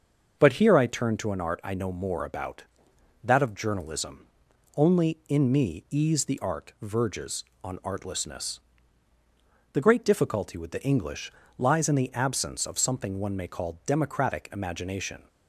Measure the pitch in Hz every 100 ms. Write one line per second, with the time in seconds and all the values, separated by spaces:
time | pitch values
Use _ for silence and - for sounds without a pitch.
0 | _ _ _ _ 143 131 220 165 120 -
1 | 117 107 110 98 82 85 98 95 95 90
2 | 95 85 73 76 67 - - _ _ _
3 | _ _ 110 131 131 98 110 98 76 76
4 | 76 71 - _ _ _ _ - 160 180
5 | 160 160 - 143 127 139 107 80 _ 143
6 | 156 156 - 135 101 76 - _ 107 110
7 | 117 85 67 - - _ 92 92 95 95
8 | 92 82 80 65 - - _ _ _ _
9 | _ _ _ _ _ _ _ 147 170 233
10 | 254 - 127 107 90 87 82 95 131 139
11 | 73 71 - - - - 123 160 156 143
12 | 127 120 131 127 76 67 - - - 127
13 | 104 95 101 98 87 - 87 85 - 147
14 | 139 - 131 80 - 98 92 85 90 98
15 | - 64 _ _